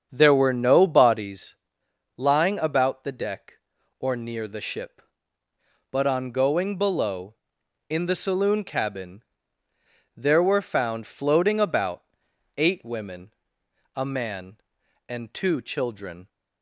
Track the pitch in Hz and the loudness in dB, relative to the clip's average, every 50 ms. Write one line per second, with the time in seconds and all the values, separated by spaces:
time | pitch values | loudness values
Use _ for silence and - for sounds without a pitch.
0 | _ _ 131 123 151 147 143 135 135 131 127 123 120 123 139 165 190 170 143 147 | _ _ 4 6 6 8 8 6 4 2 2 2 4 6 6 6 6 6 6 6
1 | 127 120 110 110 104 101 98 95 - - - _ _ _ _ _ _ _ _ _ | 6 6 6 2 -4 -8 -10 -12 -14 -16 -16 _ _ _ _ _ _ _ _ _
2 | _ _ _ - 127 139 143 151 165 190 208 185 160 156 135 135 127 135 - _ | _ _ _ -2 2 2 4 4 2 0 0 -2 -4 0 2 2 0 0 -2 _
3 | _ 139 131 117 120 104 98 - _ - _ _ _ _ _ _ _ _ _ _ | _ -10 -8 -6 -8 -8 -8 -10 _ -20 _ _ _ _ _ _ _ _ _ _
4 | - 131 127 120 117 117 117 113 110 104 104 107 - - - 110 95 - _ _ | -4 -4 -4 -4 -6 -6 -6 -6 -6 -6 -8 -8 -8 -8 -8 -8 -10 -10 _ _
5 | _ _ _ _ _ _ _ _ _ _ _ _ _ _ _ _ _ _ - 135 | _ _ _ _ _ _ _ _ _ _ _ _ _ _ _ _ _ _ -4 0
6 | 139 139 131 127 127 127 120 131 131 143 151 170 185 202 202 175 202 202 190 147 | 0 0 0 -2 -4 -4 0 0 2 2 2 0 -2 -2 -2 -2 -2 0 0 0
7 | 113 104 95 90 92 104 _ _ _ _ _ _ _ _ _ _ _ _ 156 165 | -2 -2 -4 -6 -10 -14 _ _ _ _ _ _ _ _ _ _ _ _ -4 -2
8 | 175 175 180 175 - 196 185 190 196 202 208 214 196 - - 143 110 107 98 98 | -2 0 0 0 0 0 0 0 2 2 0 0 -2 -4 -4 -4 -4 -2 -6 -8
9 | 92 90 92 104 _ _ _ _ _ _ _ _ _ _ _ _ _ _ _ _ | -12 -12 -16 -20 _ _ _ _ _ _ _ _ _ _ _ _ _ _ _ _
10 | _ _ _ - 120 143 151 165 175 190 202 202 196 - - 143 123 117 113 113 | _ _ _ -4 0 2 4 4 4 4 2 0 -2 -2 -2 -2 -2 -2 -4 -6
11 | 110 - - - 139 143 147 165 180 202 214 214 214 175 139 113 98 92 87 - | -10 -12 -12 -4 0 2 2 4 2 2 0 0 0 0 0 -2 -2 -2 -6 -10
12 | _ _ _ _ _ _ _ _ _ _ _ - 151 170 196 - - 120 117 110 | _ _ _ _ _ _ _ _ _ _ _ 0 0 0 0 -2 -8 -8 -8 -6
13 | 104 98 90 90 92 101 _ _ _ _ _ _ _ _ _ _ _ _ _ 131 | -6 -10 -12 -14 -16 -20 _ _ _ _ _ _ _ _ _ _ _ _ _ -6
14 | 135 139 135 131 120 110 101 95 92 92 104 _ _ _ _ _ _ _ _ _ | -6 -4 -4 -4 -4 -6 -6 -8 -10 -14 -20 _ _ _ _ _ _ _ _ _
15 | _ - 120 120 117 110 - - - 185 165 135 113 - - 147 131 120 110 98 | _ -10 -10 -10 -10 -10 -8 -4 -2 0 -2 -2 -4 -6 -4 -4 -4 -4 -4 -8
16 | 101 92 85 87 95 _ _ _ _ _ _ _ | -12 -12 -12 -14 -18 _ _ _ _ _ _ _